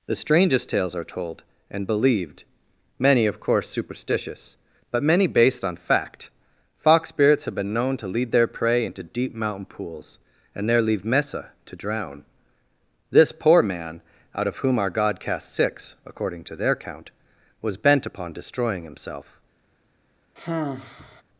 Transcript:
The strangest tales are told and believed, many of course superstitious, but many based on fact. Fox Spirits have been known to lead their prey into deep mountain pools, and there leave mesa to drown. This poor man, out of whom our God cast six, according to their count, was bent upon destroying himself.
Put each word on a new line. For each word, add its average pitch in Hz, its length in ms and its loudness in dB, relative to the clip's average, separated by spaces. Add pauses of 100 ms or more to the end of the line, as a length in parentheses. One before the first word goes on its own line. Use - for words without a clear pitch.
The 113 80 0
strangest 156 540 2
tales 92 260 0
are 85 80 -4
told 85 400 -8 (260)
and 101 160 -6
believed, 107 580 0 (540)
many 127 300 4
of 101 120 -2
course 110 300 0
superstitious, - 880 -6 (320)
but 120 140 -2
many 170 240 4
based 120 360 4
on 87 120 -4
fact. - 560 -2 (460)
Fox 160 320 4
Spirits 143 360 4
have 101 100 -6
been 101 180 -2
known 127 240 -2
to 107 100 -8
lead 113 240 -2
their 117 160 4
prey 117 380 0
into 92 200 -6
deep 120 300 -4
mountain 107 320 -4
pools, 82 520 -12 (380)
and 104 140 -2
there 117 120 4
leave 107 220 0
mesa 117 460 -2 (160)
to - 100 -14
drown. 85 480 -8 (840)
This 143 220 6
poor 165 300 4
man, 85 400 -6 (320)
out 101 140 0
of 95 100 -4
whom 131 200 0
our 98 120 0
God 104 300 0
cast - 340 -6
six, - 420 -2 (100)
according 87 380 -6
to 82 120 -10
their 120 200 0
count, 82 340 -14 (500)
was 104 160 -4
bent 143 300 4
upon 87 280 -8
destroying 95 520 -4
himself. - 560 -12 (2000)